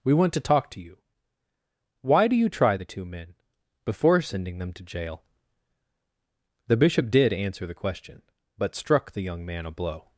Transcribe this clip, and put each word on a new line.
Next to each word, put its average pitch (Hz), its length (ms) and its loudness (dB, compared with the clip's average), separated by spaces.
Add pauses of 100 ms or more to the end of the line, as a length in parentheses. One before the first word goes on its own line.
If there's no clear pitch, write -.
We 135 100 2
want 170 200 4
to 156 60 -4
talk 147 320 0
to 95 100 -14
you. 85 200 -18 (1000)
Why 160 260 4
do 240 80 2
you 233 140 4
try 113 260 2
the 92 120 -4
two 95 200 -12
men, 87 300 -12 (500)
before 165 360 4
sending 90 380 -6
them 90 160 -8
to - 100 -18
jail?" 82 400 -10 (1400)
The 117 80 4
bishop 135 340 2
did 123 220 4
answer 95 340 -6
the 85 80 -10
question, - 480 -8 (340)
but 101 200 -4
struck - 340 0
the 98 120 -8
young 87 220 -8
man 85 220 -8
a 80 60 -8
blow. 80 340 -6 (120)